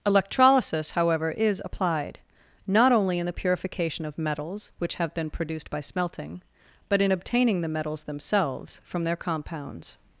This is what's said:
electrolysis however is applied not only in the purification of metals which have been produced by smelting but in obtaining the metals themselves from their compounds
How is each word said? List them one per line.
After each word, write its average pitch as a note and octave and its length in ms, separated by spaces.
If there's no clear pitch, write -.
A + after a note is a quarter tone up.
electrolysis G#3 880
however E3 380
is G#3 340
applied E3 540
not A3 260
only F#3+ 280
in F3 80
the F3 60
purification F3+ 720
of D3+ 140
metals D#3 640
which E3+ 160
have E3 180
been D#3+ 160
produced D#3+ 400
by D3+ 100
smelting E3+ 640
but G3 140
in G3 80
obtaining G#3 500
the E3 60
metals D#3 360
themselves D3 800
from F3 200
their E3 120
compounds D#3+ 840